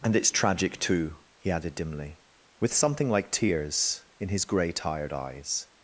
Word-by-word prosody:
And 115 -1 +2
it's - - +6
tragic, - - +2
too," 80 -4 0 0.2
he 95 - -4
added 85 -3 -3
dimly, 75 -1 -8 0.4
with 115 +1 +1
something 145 -2 +4
like 100 -2 +1
tears 80 -9 +2 0.2
in 100 -2 -5
his 100 -2 +1
grey, 90 -4 +1
tired 75 -3 -4
eyes. 65 0 -4
85 Hz, 165 wpm, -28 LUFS, 75-100 Hz, 0.4 s, it's